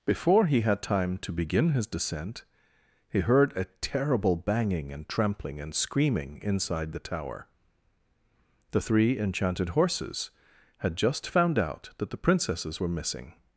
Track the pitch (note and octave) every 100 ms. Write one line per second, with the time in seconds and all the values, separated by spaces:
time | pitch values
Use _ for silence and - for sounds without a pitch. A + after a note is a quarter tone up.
0 | - G#2 E3+ G3+ F3+ B2+ A2 G#2 - G2+
1 | F2+ F2+ - E2+ E2 F#2 E3 C3+ G#2 E2+
2 | - - E2+ A#2+ _ _ _ _ _ _
3 | _ G#2 F2 C3 C#3+ - F#2 _ - C3+
4 | C#3+ B2 G2 E2+ F#2 A2+ G#2+ F2 C#2 C#2+
5 | D#2 - G#2+ G2+ D2+ D2 D2+ - - C#3
6 | D3 G2+ C#2 D2 G#2 G2 - E2 D#2+ D#2
7 | - E2 C#2+ G1+ - _ _ _ _ _
8 | _ _ _ _ _ _ _ G#2+ - A2
9 | A2 B2+ G#2 F2+ F#2+ F2+ F2 A2+ F3 -
10 | - - - _ _ _ _ _ F#2+ E2+
11 | A2+ D3 - F3+ E3+ C3+ D#2+ - - -
12 | G#2 - - F3+ - - D#2+ D#2 F2 E2+
13 | - B1 C2 - _